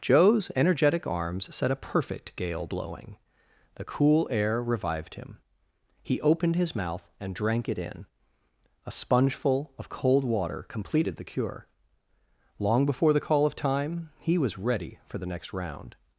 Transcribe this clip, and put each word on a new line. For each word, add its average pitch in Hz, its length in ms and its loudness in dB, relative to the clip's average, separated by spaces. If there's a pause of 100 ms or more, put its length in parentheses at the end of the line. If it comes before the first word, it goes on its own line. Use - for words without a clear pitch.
Joe's 190 540 6
energetic 156 520 2
arms 87 460 -4
set - 180 0
a - 40 0
perfect - 640 -4
gale 85 320 -4
blowing. 90 500 -8 (580)
The - 100 -10
cool 151 460 4
air 110 320 0
revived 90 520 -2
him. - 260 -14 (640)
He - 180 -2
opened 160 340 2
his 175 200 0
mouth 87 340 -4 (100)
and 95 160 -6
drank 110 320 0
it 104 120 -4
in. - 260 -8 (800)
A - 60 -8
spongeful 135 880 0
of - 100 -10
cold 135 340 2
water 92 400 -2
completed 110 520 -2
the - 80 -12
cure. - 440 -6 (920)
Long 113 260 4
before 147 280 4
the 147 80 4
call 147 240 2
of 143 100 -2
Time 151 640 -2
he 170 180 0
was 139 200 0
ready 101 480 -4
for - 120 -10
the 90 80 -6
next 90 280 -6
round. 90 420 -8 (240)